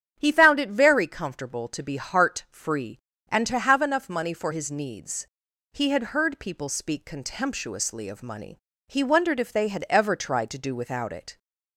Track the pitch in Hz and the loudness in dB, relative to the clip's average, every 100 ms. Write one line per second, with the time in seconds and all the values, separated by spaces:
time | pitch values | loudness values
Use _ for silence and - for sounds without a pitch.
0 | _ _ 294 302 320 285 240 202 294 277 | _ _ 2 8 8 8 -2 4 6 6
1 | 165 - 151 - 127 120 117 - 143 135 | 0 -4 -8 -8 -8 -8 -8 -8 -8 -8
2 | - 185 175 - - - - 147 117 - | 0 4 4 2 -16 -10 -4 -2 -4 -12
3 | _ _ _ 214 226 247 214 269 285 269 | _ _ _ -2 0 0 4 4 4 -2
4 | 262 170 165 165 170 156 143 147 139 101 | -4 -4 -4 -4 -4 -4 -6 -6 -8 -10
5 | - - - _ _ _ _ - 285 277 | -10 -10 -12 _ _ _ _ -2 0 2
6 | 233 302 320 277 202 165 143 - - 151 | 0 -2 -2 -2 -10 -8 -6 -6 -4 -6
7 | - 143 127 - 269 - 123 98 - 113 | -6 -12 -10 -6 -6 -4 -8 -6 -6 -6
8 | 101 104 123 107 - - _ _ _ 277 | -10 -10 -12 -12 -12 -18 _ _ _ -4
9 | 262 320 349 254 233 214 214 208 - 196 | 2 4 4 -2 -2 0 -2 -4 2 2
10 | 214 180 - 127 113 135 135 123 120 127 | 4 -2 0 -2 -2 -6 -6 -6 -6 -6
11 | 113 85 - - _ _ _ | -6 -8 -14 -20 _ _ _